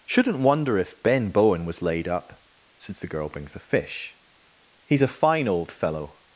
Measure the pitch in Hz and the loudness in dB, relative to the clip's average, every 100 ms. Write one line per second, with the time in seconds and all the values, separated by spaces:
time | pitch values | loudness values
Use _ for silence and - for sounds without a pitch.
0 | - - 254 147 135 147 143 101 87 - | 2 2 2 2 2 4 2 0 0 0
1 | 117 131 107 101 107 85 85 82 87 82 | 2 2 2 4 4 4 -2 -4 -2 -2
2 | 87 87 - - _ _ _ _ - 95 | -2 -4 -6 -20 _ _ _ _ -12 -10
3 | - 78 76 73 73 - - 127 - - | -8 -6 -8 -10 -12 -14 -2 -2 -2 -10
4 | - - _ _ _ _ _ _ _ 143 | -10 -16 _ _ _ _ _ _ _ 2
5 | 135 - 156 160 123 90 82 - 85 78 | 2 2 2 2 0 -2 -2 -4 -4 -4
6 | 73 - _ | -10 -14 _